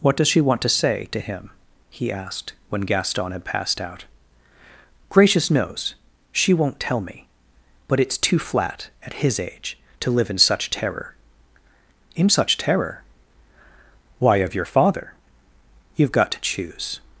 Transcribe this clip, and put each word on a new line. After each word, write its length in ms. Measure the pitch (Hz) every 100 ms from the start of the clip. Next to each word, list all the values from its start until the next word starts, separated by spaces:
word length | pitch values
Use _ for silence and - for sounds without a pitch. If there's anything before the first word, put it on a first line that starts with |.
"What 160 | 143 135
does 100 | 151
she 140 | 165
want 200 | 143 120
to 80 | 120
say 380 | - 143 101 101
to 80 | 110
him?" 320 | - 95 92 - _ _ _
he 220 | - 120
asked 420 | 98 95 - - - _
when 120 | 101
Gaston 500 | 95 95 92 - 92
had 140 | 92
passed 340 | - 101 95 -
out. 260 | 87 - - _ _ _ _ _ - - _ _ _
"Gracious 420 | 190 202 180 -
knows! 440 | 143 87 - - - _ _ _
She 220 | - -
won't 260 | 175 143 -
tell 220 | - 123
me. 260 | 90 - - _ _ _ _ _ -
But 120 | 131
it's 180 | 127 -
too 220 | - 170
flat, 500 | - 113 92 - - _
at 100 | -
his 260 | - 143 -
age, 380 | 90 - - - _ -
to 100 | -
live 200 | 120 107
in 80 | 95
such 320 | - 101 -
terror." 460 | - 104 - - - _ _ _ _ _ _ _ _ _
"In 140 | - 196
such 280 | - - -
terror?" 460 | - 190 - - - _ _ _ _ _ - - - _ _ -
"Why 180 | 127 101
of 180 | 90
your 100 | 98
father. 480 | 85 131 180 - - - _ _ _ _ _ - _
You've 160 | - 139
got 200 | 120 104
to 100 | -
choose." 600 | - - 85 - - - - -